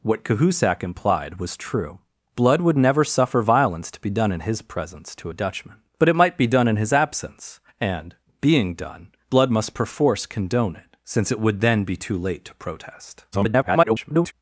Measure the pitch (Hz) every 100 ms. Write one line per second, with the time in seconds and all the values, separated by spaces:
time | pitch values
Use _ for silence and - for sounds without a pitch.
0 | 110 110 - 110 170 175 104 85 90 87
1 | 104 85 73 90 87 - - 120 76 -
2 | _ _ _ - 123 156 170 147 127 139
3 | 147 - 127 123 110 123 131 82 85 -
4 | 104 101 107 87 110 110 - - 78 76
5 | - - 85 80 98 - - - _ _
6 | 160 165 175 - 120 127 120 107 110 139
7 | 151 - - - - - _ _ 104 87
8 | 82 - _ _ 143 160 92 85 71 78
9 | 85 _ _ 131 131 113 - - 113 -
10 | 147 104 - - 95 120 107 78 _ _
11 | - 117 95 110 110 98 117 110 95 90
12 | - 95 92 82 - - - 76 - -
13 | - - _ 101 101 120 - - 170 -
14 | - 156 170 _